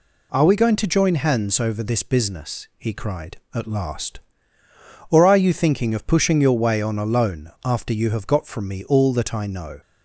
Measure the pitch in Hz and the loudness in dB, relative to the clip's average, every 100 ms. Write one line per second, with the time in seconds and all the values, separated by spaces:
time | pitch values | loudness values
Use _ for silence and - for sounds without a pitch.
0 | _ _ _ 131 160 202 233 214 185 196 | _ _ _ 2 4 4 2 2 0 0
1 | 190 165 156 123 101 - 113 107 110 117 | 2 0 0 0 0 -2 -2 -2 -4 -4
2 | - 127 101 87 - - - _ 117 107 | 0 -2 -2 -8 -12 -14 -16 _ -8 -6
3 | 107 92 80 - _ 120 110 107 85 - | -6 -6 -10 -16 _ -8 -4 -6 -4 -8
4 | - - _ _ _ _ _ _ - - | -10 -12 _ _ _ _ _ _ -20 -20
5 | - 160 180 202 185 160 165 139 117 110 | 2 6 6 6 4 2 0 0 -2 -2
6 | - 160 - 156 139 120 113 110 107 104 | 0 0 2 2 4 2 0 0 -2 -2
7 | 107 120 113 80 78 _ - - - 110 | -2 0 0 -2 -12 _ -4 -2 -2 -2
8 | 113 110 95 147 - - 98 95 101 139 | -2 -2 0 -2 -2 -8 -6 -8 0 2
9 | 135 120 113 110 104 95 78 71 _ _ | 4 0 -2 -4 -6 -6 -10 -14 _ _